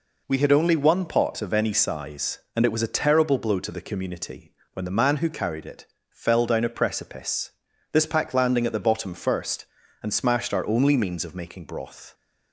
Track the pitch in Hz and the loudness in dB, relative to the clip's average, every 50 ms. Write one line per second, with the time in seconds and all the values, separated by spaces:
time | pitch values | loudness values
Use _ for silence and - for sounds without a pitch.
0 | _ _ _ _ _ - 135 127 139 135 143 147 165 170 165 151 139 151 175 190 | _ _ _ _ _ -2 2 2 6 6 6 6 6 4 2 6 6 4 4 4
1 | 180 - - 123 95 - - - 104 90 104 107 110 110 104 - - 104 85 76 | 0 0 2 2 2 2 -2 -6 -4 0 2 2 2 2 0 0 0 0 -2 -4
2 | 73 73 73 73 - - - - _ _ _ 120 117 117 113 110 113 110 - - | -6 -10 -8 -8 -8 -8 -8 -10 _ _ _ 0 0 2 2 0 -2 -2 -2 -2
3 | - 147 151 160 156 143 139 117 101 110 101 92 - - 87 - - - 107 95 | 0 2 4 4 4 2 0 0 2 0 0 0 -2 -6 -8 -8 -6 -4 -4 -4
4 | 95 90 90 85 - - 65 - - - _ _ _ _ _ 101 92 90 95 107 | -4 -6 -6 -8 -8 -10 -10 -14 -16 -20 _ _ _ _ _ -6 -6 -2 0 2
5 | 123 139 147 143 165 160 160 - 107 87 80 78 - 76 - - - _ _ _ | 2 2 2 0 -2 -4 -2 -4 -4 -4 -4 -6 -8 -12 -14 -14 -20 _ _ _
6 | _ _ _ - - 117 117 120 120 117 117 113 117 117 - - 120 110 - - | _ _ _ -4 0 2 2 2 4 2 2 0 0 -2 0 -2 -2 -2 -2 -6
7 | - _ - - - - - - - - _ _ _ _ _ _ _ _ - 156 | -10 _ -14 -10 -8 -6 -6 -6 -8 -10 _ _ _ _ _ _ _ _ 0 0
8 | 151 151 - 156 - - - 127 127 123 127 120 120 113 98 101 90 113 110 - | 0 2 0 -2 -2 0 0 2 2 4 2 2 0 0 -2 2 2 2 2 2
9 | - 98 85 - - 131 117 87 85 - - - - _ _ _ _ _ _ _ | -2 -8 -10 -4 -2 -2 -2 -2 -2 -6 -8 -8 -10 _ _ _ _ _ _ _
10 | - 107 - - - 123 120 120 - - - 95 - 92 110 117 135 143 147 127 | -6 -4 -4 0 0 2 0 0 0 -2 -2 -2 0 0 2 2 4 4 2 2
11 | 107 90 90 82 - 82 76 92 87 82 - 95 80 71 82 76 69 - - - | 0 -2 -2 -6 -6 -8 -6 -8 -10 -8 -10 -14 -12 -8 -8 -8 -8 -10 -14 -20
12 | - - _ _ _ _ _ _ _ _ | -20 -20 _ _ _ _ _ _ _ _